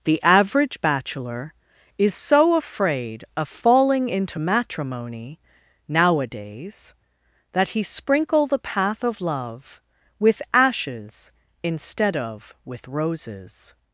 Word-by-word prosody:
The 155 0 +1
average 200 +11 +5
bachelor 135 -2 -3 0.4
is 205 -2 +2
so 325 0 +5
afraid 140 - -2
of 155 -1 -2
falling 260 - +3
into 190 -5 -3
matrimony, 140 - -4 0.5
nowadays, 150 - -1 0.6
that 190 +1 +1
he 220 - -2
sprinkle 295 - +1
the 275 0 0
path 205 +2 -3
of 235 -4 -2
love 135 -6 -7 0.4
with 220 0 +3
ashes 140 - +1 0.3
instead 170 +5 -2
of 110 -3 -8
with 125 -1 -13
roses. 140 - -6
165 Hz, 105 wpm, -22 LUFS, -, 0.6 s, average